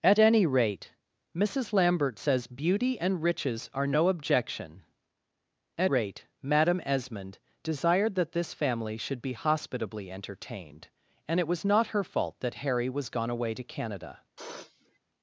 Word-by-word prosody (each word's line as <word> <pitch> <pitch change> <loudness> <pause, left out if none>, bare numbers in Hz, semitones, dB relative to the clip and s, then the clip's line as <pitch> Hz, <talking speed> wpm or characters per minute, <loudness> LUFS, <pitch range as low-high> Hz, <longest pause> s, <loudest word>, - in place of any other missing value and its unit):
At 200 +2 +7
any 220 -3 +7
rate, 115 - 0 0.4
Missus 210 +7 -1
Lambert 175 - +3
says 130 -3 0
beauty 190 - 0
and 180 0 0
riches 135 -8 -1
are 140 0 -1
no 150 +5 +4
objection; 125 - -1 1.0
at 185 +2 +2
rate, 120 - 0 0.2
Madam 155 +5 +3
Esmond 115 -8 -3 0.3
desired 170 +7 +2
that 175 -3 0
this 170 -1 -3
family 115 -6 -1
should 125 +2 -4
be 130 0 -4
hospitably 115 - -2
entertained, 95 -5 -10 0.4
and 165 +3 +2
it 170 - -1
was 175 +1 -1
not 210 +3 +5
her 205 -2 -1
fault - - -3
that 125 +1 -5
Harry 125 -3 0
was 130 -2 -4
gone 115 0 -2
away 120 -1 -2
to 125 - -8
Canada. 105 -7 -7
140 Hz, 145 wpm, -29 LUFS, 115-175 Hz, 1.0 s, At